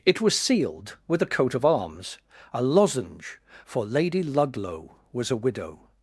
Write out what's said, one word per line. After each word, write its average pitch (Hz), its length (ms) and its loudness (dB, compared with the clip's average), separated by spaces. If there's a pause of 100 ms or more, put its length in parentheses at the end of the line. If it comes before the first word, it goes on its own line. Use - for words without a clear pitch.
It 185 160 4
was 214 200 2
sealed 104 580 0 (100)
with 165 140 2
a 160 60 2
coat 127 260 2
of 123 100 0
arms, 95 540 0 (360)
a 120 100 -2
lozenge, 131 760 0 (260)
for 113 200 -4
Lady 165 380 0
Ludlow 120 720 -4 (160)
was 120 180 -4
a 131 60 2
widow. 104 540 -6 (140)